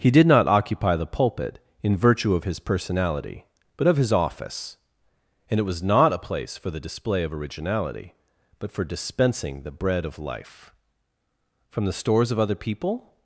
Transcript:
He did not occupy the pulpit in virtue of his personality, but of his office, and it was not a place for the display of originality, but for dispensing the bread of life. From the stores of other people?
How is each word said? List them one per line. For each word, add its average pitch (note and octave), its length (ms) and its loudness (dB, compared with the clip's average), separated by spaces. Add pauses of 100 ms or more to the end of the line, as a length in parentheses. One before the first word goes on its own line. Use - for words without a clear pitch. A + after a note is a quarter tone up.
He C3 80 4
did D3+ 160 8
not B2+ 220 6
occupy G2+ 480 2
the E2 100 -2
pulpit - 540 -2 (240)
in G2+ 120 2
virtue A2+ 380 4
of E2+ 100 0
his F2 160 -6
personality, F2 880 -4 (320)
but - 80 -2
of E3 120 4
his B2 140 2
office, - 640 -2 (720)
and G#2+ 120 0
it G2+ 100 -2
was F2 140 -6
not A#2 280 4
a F2 60 -4
place D2 400 -8
for - 140 -6
the D#2 80 -8
display F#2 420 -4
of D#2+ 100 -4
originality, D2+ 840 -6 (420)
but - 140 -10
for G2+ 120 -6
dispensing E2 760 -2
the C#2+ 80 -10
bread F2+ 340 -2
of D#2 140 -8
life. - 560 -12 (960)
From G#2+ 160 -4
the F#2+ 80 0
stores A#2 380 0
of A2 80 -2
other G#2 160 0
people? F3+ 560 -6 (140)